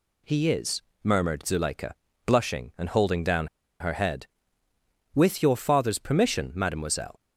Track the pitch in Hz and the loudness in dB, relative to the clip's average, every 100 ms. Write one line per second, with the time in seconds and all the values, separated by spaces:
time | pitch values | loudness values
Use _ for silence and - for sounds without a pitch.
0 | _ _ - 147 160 95 57 - _ _ | _ _ -4 0 0 0 -4 -8 _ _
1 | 107 101 87 76 - 90 80 - - - | 0 2 2 -2 -2 -2 -2 -4 -10 -12
2 | _ _ - 120 - 69 60 - 85 110 | _ _ 2 2 2 -8 -8 -8 0 2
3 | 101 87 85 85 78 _ _ _ 87 80 | 2 0 0 0 -2 _ _ _ -6 -2
4 | 98 69 - _ _ _ _ _ _ _ | -2 -4 -12 _ _ _ _ _ _ _
5 | _ 143 185 - 147 123 - 143 120 101 | _ 2 2 4 2 2 2 2 2 -4
6 | - 147 240 - 65 82 92 78 78 - | 0 2 2 0 -4 -2 -2 -2 -4 -6
7 | 52 - _ | -6 -14 _